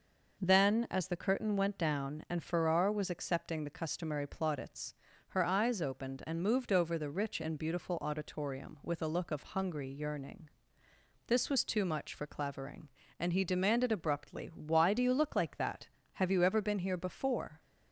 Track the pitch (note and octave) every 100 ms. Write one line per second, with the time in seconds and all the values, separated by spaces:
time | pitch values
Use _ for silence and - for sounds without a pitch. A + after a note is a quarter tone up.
0 | _ _ _ _ F3 F#3+ G3+ A3 A#3+ F#3
1 | - F3 - G3 G#3+ G3+ G3 - D#3+ D3
2 | C#3 D3+ - F3 - E3+ D#3+ E3 G3 G#3
3 | F#3+ E3+ - E3+ - D#3+ D3 - D#3+ -
4 | D#3+ D3 C#3+ - D#3 D3 - - - _
5 | - - _ F#3+ E3+ F#3+ A#3 G#3+ C#3+ C3
6 | C3+ C3+ - E3 F#3+ B3+ B3 F#3+ E3 E3
7 | D3 D#3+ G#3+ - D#3+ D#3 D#3 F3 - F3
8 | D3+ D3+ - - C#3+ C3+ - C#3+ - E3+
9 | D#3 E3 F3 D3 - F#3+ F#3+ D#3 C3+ C#3
10 | D3 D3 C3+ - D3+ _ _ _ _ _
11 | _ _ - B3 - C#4 - G#3+ F#3 D3+
12 | - - D3 - C#3+ C#3 C3+ - - -
13 | - _ F3 F3+ F#3 F#3 F#3+ A#3 A#3+ G3+
14 | D#3+ C#3+ - - B2 D#3+ D3+ D#3+ E3+ G#3+
15 | B3 B3+ D4+ G#3 D#3+ - B2+ - - _
16 | _ - F3+ F#3 F3+ G#3+ G#3 G#3 F#3 F3+
17 | F#3 - C4+ G#3+ - D#3 _ _ _